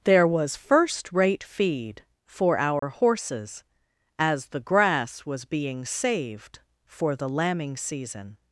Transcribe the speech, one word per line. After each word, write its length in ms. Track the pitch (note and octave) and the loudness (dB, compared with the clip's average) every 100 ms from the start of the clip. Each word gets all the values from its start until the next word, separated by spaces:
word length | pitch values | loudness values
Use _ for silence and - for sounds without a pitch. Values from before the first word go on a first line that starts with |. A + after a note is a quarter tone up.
There 220 | - F#3+ | 8 6
was 300 | E3+ E3 D3 | 6 2 -2
first 580 | - - D4 E4+ - - | -6 4 4 4 -2 -2
rate 300 | F3 F#3+ G3 | 2 2 0
feed 600 | - - G3 C#3 A2+ G2+ _ _ _ | -8 -2 0 0 -8 -14 _ _ _
for 320 | - F3+ D3 | 0 2 2
our 300 | C#3+ D3 C#3+ | 0 0 -4
horses, 760 | - - A3+ - A#2+ G#2 - _ _ _ _ _ - | 2 2 2 -4 -10 -10 -16 _ _ _ _ _ -2
as 300 | D#3+ D3 - | 0 0 -4
the 140 | D3 | -10
grass 640 | - F#3+ G3+ D3 A#2+ - D3 | 0 4 4 2 -4 -10 -10
was 180 | C3+ | -10
being 400 | B2 D#3 C#3 B2+ | -6 -6 -6 -8
saved 760 | B2 - B3 A3 B2 G#2+ - - _ _ _ | -8 -4 -2 -2 -4 -10 -16 -20 _ _ _
for 300 | - D#3+ C#3 | -4 -2 -2
the 120 | C3+ | -4
lambing 480 | C#3 F3 F3 C#3+ C3+ | -2 -2 -2 -6 -8
season. 640 | - D3 B2 G#2+ G2 G#2+ _ | -8 -8 -10 -12 -14 -18 _